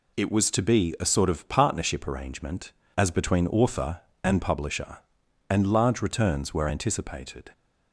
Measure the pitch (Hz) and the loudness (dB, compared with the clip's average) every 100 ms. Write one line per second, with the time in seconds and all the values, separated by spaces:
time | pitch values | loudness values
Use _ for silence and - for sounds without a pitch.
0 | _ - 101 110 98 - 95 120 85 - | _ -4 0 2 0 0 4 4 2 -2
1 | 92 - 92 82 - - 143 - - 71 | 0 2 2 0 -2 2 2 2 -4 -4
2 | - 67 65 65 69 90 - _ _ - | -6 -8 -8 -10 -8 -10 -10 _ _ 0
3 | 98 92 - 90 87 107 120 - 67 85 | 2 2 2 2 2 2 2 0 -6 -6
4 | _ _ 92 95 - 73 73 - - - | _ _ 0 0 0 -2 -2 -6 -10 -16
5 | _ _ _ _ _ 98 98 110 120 117 | _ _ _ _ _ 2 4 4 2 0
6 | 98 - 107 71 71 80 76 76 113 101 | -4 0 2 0 -2 -2 -2 -2 -2 -4
7 | - 71 65 62 - _ _ _ _ | -6 -12 -14 -16 -20 _ _ _ _